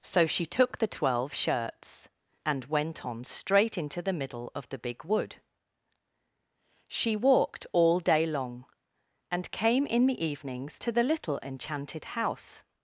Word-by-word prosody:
So 170 Hz, -2 st, +4 dB
she 170 Hz, +2 st, +2 dB
took 250 Hz, +10 st, +3 dB
the 225 Hz, -, +1 dB
twelve 130 Hz, -6 st, -1 dB
shirts 115 Hz, -3 st, -2 dB, 0.4 s
and 140 Hz, -5 st, -1 dB
went 150 Hz, +3 st, -2 dB
on 120 Hz, -1 st, -6 dB
straight 200 Hz, -, +3 dB
into 165 Hz, +1 st, -3 dB
the 195 Hz, +1 st, -1 dB
middle 130 Hz, -6 st, -6 dB
of 125 Hz, -, -7 dB
the 135 Hz, -, -7 dB
big 120 Hz, 0 st, -7 dB
wood. 215 Hz, +6 st, -1 dB, 1.5 s
She 225 Hz, -3 st, +2 dB
walked 260 Hz, +5 st, +3 dB
all 170 Hz, 0 st, +5 dB
day 160 Hz, -2 st, +4 dB
long, 130 Hz, -5 st, -4 dB, 0.6 s
and 180 Hz, 0 st, -3 dB
came 235 Hz, +6 st, +3 dB
in 245 Hz, 0 st, +4 dB
the 260 Hz, -10 st, -1 dB
evenings 145 Hz, -3 st, -5 dB
to 235 Hz, -, +1 dB
the 235 Hz, +1 st, +3 dB
little 250 Hz, -, -1 dB
enchanted 145 Hz, +3 st, -6 dB
house. 230 Hz, -1 st, -3 dB
160 Hz, 150 wpm, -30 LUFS, 135-215 Hz, 1.5 s, all